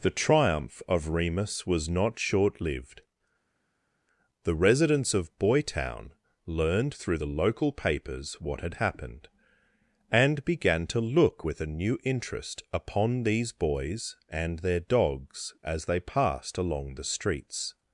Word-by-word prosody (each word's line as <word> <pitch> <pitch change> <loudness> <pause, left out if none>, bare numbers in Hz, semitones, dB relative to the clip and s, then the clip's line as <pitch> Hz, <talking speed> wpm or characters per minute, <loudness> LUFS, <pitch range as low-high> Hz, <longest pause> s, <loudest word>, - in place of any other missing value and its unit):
The - - +3
triumph 140 - +3
of 85 -4 0
Remus 85 +5 -1
was 85 -4 +1
not 95 +7 0
short 100 0 +2
lived. 70 -7 -6 1.4
The 85 - +1
residents 130 - +5
of 90 -5 -2
Boytown 80 - 0 0.3
learned 85 - +1
through 85 -4 -2
the 75 -1 -5
local 115 - +1
papers 70 - -3
what - - -7
had - - -6
happened, - - -4 0.8
and 135 +5 +5
began 85 - +2
to 115 - 0
look 120 +10 +3
with - - -4
a 80 - -3
new 90 +10 -2
interest 130 -3 -4
upon 115 +5 0
these 115 +1 +1
boys 75 +3 -3
and 80 +1 -4
their 90 -1 +1
dogs 70 -5 0
as 80 0 -5
they 85 0 +1
passed 90 +1 -1
along 70 -7 -3
the - - -11
streets. - - -3
90 Hz, 135 wpm, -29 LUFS, 80-115 Hz, 1.4 s, residents